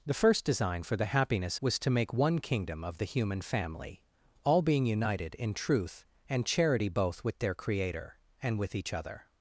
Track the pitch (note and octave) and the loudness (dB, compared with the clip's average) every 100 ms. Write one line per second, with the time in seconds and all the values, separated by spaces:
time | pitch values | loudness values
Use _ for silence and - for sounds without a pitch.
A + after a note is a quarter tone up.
0 | - C#3 A3 A3 - B2+ G2+ F2 E2 G2+ | -4 4 4 4 0 0 0 -2 -2 -2
1 | G2+ C3+ C3+ G#2 F2+ - C3 - C#3 B2 | 0 0 2 0 -2 -2 -2 0 0 2
2 | A2+ A#2 D3 E3 - A#2 E2+ D#2+ E2 E2+ | 0 2 2 2 0 -2 -2 -6 -8 -4
3 | G2+ C3 G#2 G2 - A#2 E2 D#2+ - - | -2 0 0 -2 -2 -2 -2 -6 -10 -14
4 | _ _ _ _ D3 E3+ D#3+ C#3+ B2 G#2+ | _ _ _ _ 2 4 4 4 4 2
5 | A2 F#2+ E2 - A2+ - - C3+ F2 - | 0 -2 -4 -4 -4 -4 2 2 2 -8
6 | _ _ _ C3 A#2 - D#3+ B2 G2+ F2 | _ _ _ -2 0 2 2 2 2 2
7 | F#2 - A#2 - G2+ F2+ - G2+ F#2 D#2+ | 0 0 -6 -2 -2 -2 -2 0 0 -4
8 | - - _ _ C3 G#2+ G2+ G#2 - E2 | -10 -18 _ _ -4 -2 -2 -4 -4 -6
9 | - - - _ | -6 -12 -16 _